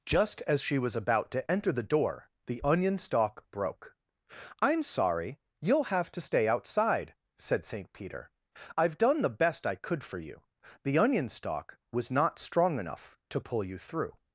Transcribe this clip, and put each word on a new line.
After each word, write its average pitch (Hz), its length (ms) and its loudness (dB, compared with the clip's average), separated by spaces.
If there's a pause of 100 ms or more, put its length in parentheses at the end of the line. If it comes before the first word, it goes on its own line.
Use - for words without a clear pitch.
Just 196 400 2
as 147 140 2
she 143 180 0
was 123 160 0
about 110 340 0
to 127 220 -2
enter 196 220 0
the 120 100 0
door 107 480 0 (160)
the 120 180 -6
onion 180 320 2
stalk 113 540 0
broke. - 440 -4 (680)
"I'm 311 200 2
sorry. 92 560 0 (220)
You'll 208 320 0
have 185 220 0
to - 80 -8
stay 123 260 2
outside," 123 680 0 (200)
said - 300 -2
Saint 98 260 -8
Peter. 85 380 -12 (460)
"I've 160 220 2
done 269 240 4
the 127 160 0
best 165 280 0
I 98 100 0
could - 280 -6
for - 140 -8
you. 78 260 -12 (400)
The 139 140 2
onion 190 320 2
stalk - 480 -6 (140)
was 117 180 -2
not 143 280 0
strong 170 400 2
enough 85 400 -8 (120)
to 139 100 -2
pull 110 240 -2
you 92 140 -8
through." 127 400 -6 (160)